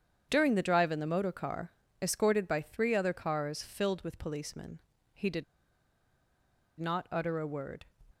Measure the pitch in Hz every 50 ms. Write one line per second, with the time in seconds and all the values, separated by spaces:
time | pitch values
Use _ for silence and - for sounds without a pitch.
0 | _ _ _ _ _ _ - 294 311 285 226 190 175 - 175 175 175 160 160 151
1 | 151 156 165 185 202 185 175 - - 139 - - 170 - _ _ _ _ _ _
2 | - 175 - - 214 214 214 214 196 - 156 151 156 - - - 226 233 226 202
3 | 185 180 175 - - 165 156 151 147 147 151 - - - - - 202 196 190 180
4 | - 165 - - - 165 147 147 151 - - 156 - - 165 160 _ _ _ _
5 | _ _ _ - - 196 160 165 - _ _ _ _ _ _ _ _ _ _ _
6 | _ _ _ _ _ _ _ _ _ _ _ _ _ _ _ 156 165 165 170 180
7 | - - - 170 165 170 165 160 156 151 147 143 135 135 147 147 - - _ _
8 | - - - -